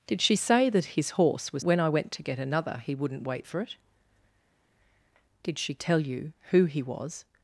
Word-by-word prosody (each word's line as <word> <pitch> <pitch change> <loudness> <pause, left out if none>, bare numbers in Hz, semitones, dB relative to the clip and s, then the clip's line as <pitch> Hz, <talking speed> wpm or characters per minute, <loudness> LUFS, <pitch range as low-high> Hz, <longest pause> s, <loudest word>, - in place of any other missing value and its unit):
Did - - -2
she 215 - +6
say 240 +6 +5
that 180 - 0
his 155 -2 +1
horse 170 -5 +2
was 140 - -5
when 175 0 +4
I 160 -1 +3
went 155 -1 0
to - - -7
get 130 - -5
another 135 -2 -3
he 140 - -4
wouldn't 135 -3 -5
wait 130 -1 -5
for 165 - -5
it? 225 - -7 1.7
Did 170 -5 -5
she 145 - -2
tell 165 +4 +1
you 145 +1 -5 0.2
who 185 0 +7
he 150 -4 -3
was 135 +5 -9
155 Hz, 200 wpm, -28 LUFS, 135-175 Hz, 1.7 s, who